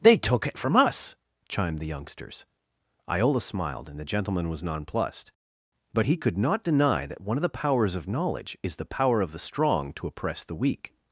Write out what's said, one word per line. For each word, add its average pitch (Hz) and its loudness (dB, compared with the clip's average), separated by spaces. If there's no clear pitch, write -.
"They 226 10
took 120 2
it - -6
from 135 0
us," - 2
chimed 85 0
the 78 -6
youngsters. 71 -10
Iola 113 2
smiled, 73 -6
and 73 -10
the 76 -8
gentleman 95 0
was 80 -4
nonplussed; 80 -4
but 110 2
he 147 2
could 95 0
not 160 0
deny 143 2
that - -10
one 104 -2
of 147 0
the 170 0
powers 120 2
of 82 -6
knowledge 107 -4
is 90 -4
the - -8
power 123 2
of 87 0
the 80 -8
strong 90 0
to - -8
oppress - -6
the - -8
weak. - -4